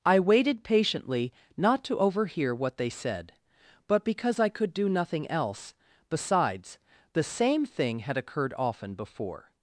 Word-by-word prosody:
"I 185 +2 +8
waited 225 +6 +5
patiently, 130 - +2 0.2
not 230 - +3
to 240 - -2
overhear 190 - +1
what 130 +1 -3
they 120 -1 -1
said, 105 -9 -6 0.5
but 210 0 +3
because 230 +1 -1
I 220 -2 +5
could 215 -4 -2
do 200 +2 +1
nothing 175 -4 -1
else; 150 -11 -3 0.4
besides, 95 -1 0 0.4
the 160 - +3
same 275 - +1
thing 115 - -2
had 135 +5 -5
occurred 135 0 -3
often 110 -6 -3
before. - - -10
170 Hz, 150 wpm, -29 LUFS, -, 0.5 s, I